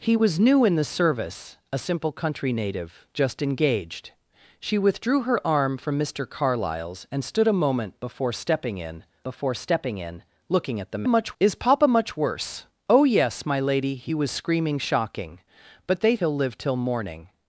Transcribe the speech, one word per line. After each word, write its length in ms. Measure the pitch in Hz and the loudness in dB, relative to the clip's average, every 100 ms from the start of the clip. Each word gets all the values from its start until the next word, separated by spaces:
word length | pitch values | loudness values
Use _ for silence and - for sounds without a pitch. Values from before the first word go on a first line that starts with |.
He 160 | - 226 | 2 4
was 220 | 220 160 | 4 4
new 260 | 233 277 | 4 6
in 120 | 233 165 | 6 4
the 60 | |
service, 720 | 151 - 170 123 85 - - - _ | 0 2 2 2 -4 -8 -18 -20 _
a 60 | 135 | -6
simple 380 | - 175 156 | -2 -2 -4
country 400 | - 160 147 135 | -4 -4 -2 -2
native, 520 | 117 104 95 85 - _ | 0 -2 -4 -8 -12 _
just 280 | - 131 - | -2 -2 0
engaged. 720 | 139 135 147 113 82 - - _ _ _ _ _ | -4 2 2 2 -4 -14 -16 _ _ _ _ _
She 200 | - 208 | -2 2
withdrew 460 | 196 190 226 277 | 2 2 0 0
her 220 | 240 247 165 | 2 0 2
arm 300 | 151 135 131 | 2 2 -2
from 220 | - 143 | -2 -2
Mister 280 | 151 - 131 | -2 -4 -10
Carlyle's, 800 | - 135 123 90 80 85 92 - | -2 0 0 -2 -4 -6 -10 -6
and 100 | 135 | -6
stood 260 | - - 220 | -2 0 2
a 140 | 196 | 2
moment 380 | 147 127 104 _ | 2 0 -4 _
before 320 | 123 - 127 | -12 -2 -4
stepping 460 | - - 156 127 95 | -2 -2 -2 -2 -4
in 260 | 82 82 - _ | -6 -10 -16 _
before 300 | 127 - 135 | -12 -4 -4
stepping 440 | 123 - 165 131 101 | -4 -2 -2 -2 -6
in, 240 | 85 85 _ _ _ | -8 -10 _ _ _
looking 320 | 175 - 110 | -2 0 -6
at 120 | 95 | -4
the 120 | 104 107 | -4 0
much. 300 | 233 226 - | 0 0 0
"Is 140 | 202 | 0
papa 340 | - 240 285 294 | 2 0 4 4
much 300 | 233 220 - | 2 0 -2
worse?" 480 | 139 82 - - - _ - | -2 -2 -10 -12 -18 _ 4
"Oh, 140 | 247 | 6
yes, 420 | 285 208 127 - 151 | 6 4 2 -2 -2
my 140 | 139 | 0
lady; 340 | 135 139 135 | 2 0 -2
he 180 | 131 165 | -6 -4
was 180 | 156 143 | -2 -2
screaming 480 | - - 165 160 143 | -4 -2 0 0 -2
shocking. 600 | - 135 113 - 85 82 _ _ - - - | 0 0 0 -6 -10 -12 _ _ -20 -18 -4
But 140 | 185 | 0
they 160 | 220 | 2
he'll 200 | 240 165 | 2 0
live 220 | 147 131 - | 2 0 0
till 180 | 147 | -2
morning." 540 | 127 123 120 98 80 87 _ | 0 0 -2 -4 -10 -16 _